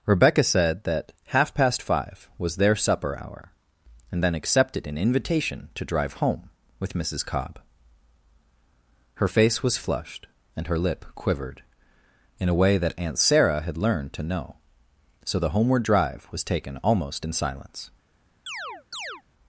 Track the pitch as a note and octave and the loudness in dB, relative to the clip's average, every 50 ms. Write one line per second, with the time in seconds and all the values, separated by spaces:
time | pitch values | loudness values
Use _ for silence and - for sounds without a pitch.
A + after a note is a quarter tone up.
0 | _ - G2+ F2 B2+ C3+ - - B2+ - - F#2+ E2+ E2 E2 F#2+ _ F2 E2 D2+ | _ 2 4 6 6 6 6 4 2 4 4 4 4 2 0 -2 _ -2 -2 -2
1 | - - - _ _ - - C3 D3 - - - C3+ B2+ A#2+ - - - F#2 D2 | -2 -6 -20 _ _ -2 0 0 0 2 2 2 2 2 2 -2 -2 0 0 0
2 | - - - - - _ _ - F2+ E2 D#2 F#2 G2 G#2 G#2+ G#2 - - F#2+ - | 0 -6 -14 -20 -20 _ _ -4 -4 -4 0 2 4 4 4 2 2 0 0 0
3 | - C#2+ C2+ A#1+ A1+ - - - - - _ _ _ _ _ _ _ - - - | -2 -6 -6 -8 -10 -14 -16 -16 -20 -20 _ _ _ _ _ _ _ -20 -20 -20
4 | _ _ - F2 F2 F2 E2+ D#2+ - - - C3 C3+ - - F#2+ C#2 D2+ D2 D2+ | _ _ -2 0 2 2 0 0 -2 2 2 2 2 2 0 -8 -6 -6 -4 -2
5 | F#2 A#2 B2 C3+ - - E3 D#3+ - - - A#1+ - - _ - F2+ - E2+ D#2 | 0 0 0 0 0 0 -2 -2 -2 -4 -8 -8 -14 -14 _ -10 -6 -2 0 0
6 | C#2+ C#2+ - - D3+ C3+ E2+ B1 - - _ _ _ _ _ _ G2 - - F2 | 0 -2 -2 -2 0 0 0 -2 -8 -20 _ _ _ _ _ _ -8 -4 -4 -4
7 | D#2 - D#2 D2 - - - C#2 C2 - - - _ _ _ _ _ - _ _ | -4 -4 -4 -6 -6 -4 -4 -4 -4 -4 -12 -18 _ _ _ _ _ -20 _ _
8 | _ _ _ _ _ _ _ _ _ _ _ _ _ _ _ _ _ _ _ _ | _ _ _ _ _ _ _ _ _ _ _ _ _ _ _ _ _ _ _ _
9 | _ _ _ - G2+ F#2 - - A2 A#2 - - - B2 - - - - D2 - | _ _ _ -2 -2 2 4 4 4 4 4 0 -2 -2 -2 -2 -4 -4 -4 -4
10 | - - - - - _ _ _ _ _ _ - - - E2+ E2 F2 F2 C#2+ - | -4 -10 -16 -18 -20 _ _ _ _ _ _ -8 -4 -2 0 0 2 0 -2 -2
11 | - - - - - G#2+ E2+ C#2 C2+ B1+ B1 - _ _ _ _ _ _ _ _ | -8 -18 -18 -4 -2 -2 0 0 -4 -10 -12 -16 _ _ _ _ _ _ _ _
12 | _ _ _ _ _ _ _ _ F#2 F2+ F2 F2 F#2 G2 G2+ F#2+ E2+ D#2+ - - | _ _ _ _ _ _ _ _ 0 2 4 6 6 6 6 4 2 0 -2 -2
13 | F2 D#2+ C#2+ - - - D3 D#3 C3 F2+ D2+ D2 D2+ E2+ D2+ D#2+ F#2 A#2 G#2+ D#2 | -6 -4 -2 0 2 4 4 4 4 4 2 0 -2 -4 -4 -2 -2 0 0 -2
14 | C#2 C2+ - - D2+ D#2+ F#2 E2+ C2+ - - _ _ _ _ _ _ _ _ _ | -4 -8 -8 -8 -4 -4 -4 -4 -4 -8 -16 _ _ _ _ _ _ _ _ _
15 | _ _ _ _ _ - - F#2 E2 - D#2 G#2+ A2+ B2 C3 B2+ A2 A2 G#2+ F#2+ | _ _ _ _ _ -4 -2 0 0 2 2 2 2 4 2 2 2 4 4 4
16 | E2 C2 B1+ A1+ - - - E2 - - F#2 D#2+ - - C2+ C2+ - G2+ A#2 F#2+ | 4 2 -4 -10 -16 -12 -10 -10 -4 -2 -2 -2 -2 -8 -12 -2 2 2 2 2
17 | D2+ C#2 - - - D#2+ D#2+ - E2 C#2 C2+ C2+ - - - - - - _ _ | 0 -4 -6 -8 -8 -6 -4 -2 -4 -4 -4 -8 -16 -18 -18 -18 -18 -20 _ _
18 | _ _ _ _ _ _ _ _ _ - - G#5+ E5+ C5 G4+ E4+ C#5 _ - - | _ _ _ _ _ _ _ _ _ -14 -12 -10 -10 -12 -12 -14 _ _ -16 -14
19 | G5+ D5+ G#4 - _ _ _ _ _ | -12 -12 -14 -14 _ _ _ _ _